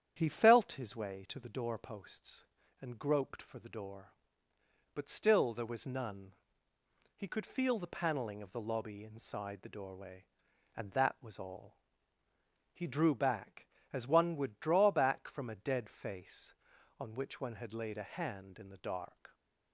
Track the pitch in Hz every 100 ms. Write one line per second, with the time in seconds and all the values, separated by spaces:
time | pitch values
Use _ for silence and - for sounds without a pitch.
0 | _ - 160 - 220 240 - - 117 117
1 | 101 95 95 139 110 123 117 110 - 104
2 | - - - - _ _ _ _ 127 117
3 | 147 147 127 - - 117 104 113 98 98
4 | 98 _ _ _ _ _ _ _ _ -
5 | 139 - 214 208 127 113 113 117 135 127
6 | 117 98 95 _ _ _ _ _ _ _
7 | _ _ 196 220 - - 254 233 175 -
8 | 170 147 113 104 101 120 107 113 107 101
9 | 107 110 - 110 101 101 113 104 95 95
10 | 92 92 _ _ _ _ _ - 101 131
11 | 131 - 117 104 95 92 104 _ _ _
12 | _ _ _ _ _ _ _ - 170 131
13 | 160 117 135 107 - - - _ _ 131
14 | 120 165 170 156 135 107 151 175 202 156
15 | 135 139 - - 123 104 - 127 110 -
16 | 120 95 90 - - _ _ - _ _
17 | 117 110 135 - 127 107 113 113 110 104
18 | 98 - 156 98 95 95 98 98 107 92
19 | 87 _ - _ _ _ _